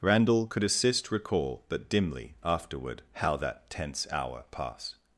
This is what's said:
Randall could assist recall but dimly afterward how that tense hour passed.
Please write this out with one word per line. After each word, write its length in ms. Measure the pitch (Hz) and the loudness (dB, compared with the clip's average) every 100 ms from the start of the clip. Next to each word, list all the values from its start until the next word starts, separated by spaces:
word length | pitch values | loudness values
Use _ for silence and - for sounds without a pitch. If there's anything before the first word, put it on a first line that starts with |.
Randall 460 | 95 107 117 117 | 6 6 6 4
could 180 | 113 - | 2 0
assist 480 | 101 - 123 123 - | 0 2 2 2 -2
recall 540 | 110 - 92 67 62 _ | -4 0 0 0 -6 _
but 220 | 82 60 | -6 0
dimly 460 | 104 90 65 57 - | 2 2 -2 -12 -6
afterward 600 | 85 85 - 67 64 58 - | -2 -2 -2 -8 -8 -10 -14
how 200 | - 80 71 | -4 -2 0
that 320 | 69 - _ | -4 -6 _
tense 380 | - 76 67 - | -6 -6 -6 -6
hour 340 | 78 64 62 - | -4 -4 -10 -14
passed. 500 | - 64 57 - - _ | -8 -8 -8 -16 -16 _